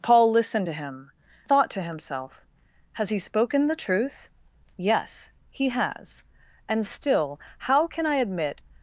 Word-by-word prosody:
Paul 235 -1 +7
listened 225 -3 +3
to 170 - -4
him 140 -3 -11 0.3
thought 280 -1 +3
to 195 - -2
himself: 155 -6 -5 0.5
"Has 215 -2 -1
he 210 - 0
spoken 240 +9 +2
the 315 - +1
truth? 240 -2 -3 0.5
Yes, 205 +5 +1 0.2
he 270 -2 -2
has; 245 0 -2 0.4
and 220 -1 -1
still 155 - +3 0.2
how 285 +5 +2
can 325 -1 -5
I 295 -2 +1
admit 180 - -3
220 Hz, 145 wpm, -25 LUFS, 165-270 Hz, 0.5 s, Paul